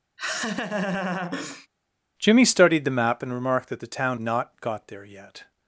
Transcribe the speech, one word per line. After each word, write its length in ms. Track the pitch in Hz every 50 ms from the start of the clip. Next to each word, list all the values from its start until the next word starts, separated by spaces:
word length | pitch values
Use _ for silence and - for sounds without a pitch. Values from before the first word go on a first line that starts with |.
| _ _ _ - - - - - - 220 208 254 233 185 208 202 185 196 185 196 185 185 180 190 180 170 262 294 - - - - - _ _ _ _ _ _ _ _ _ _ _
Jimmy 260 | - 202 220 247 247
studied 380 | - - - 180 170 165 156 135
the 80 | 135
map 300 | 131 123 117 117 120 -
and 100 | - 127
remarked 380 | 123 123 123 131 127 127 - _
that 120 | 127 117
the 60 | 120
town 340 | 113 - - 135 127 127 117
not 400 | 113 117 117 120 135 _ _ _
got 280 | - 120 107 104 _
there 180 | - 107 98 101
yet. 380 | 101 101 95 98 98 _ - - _ _ _ _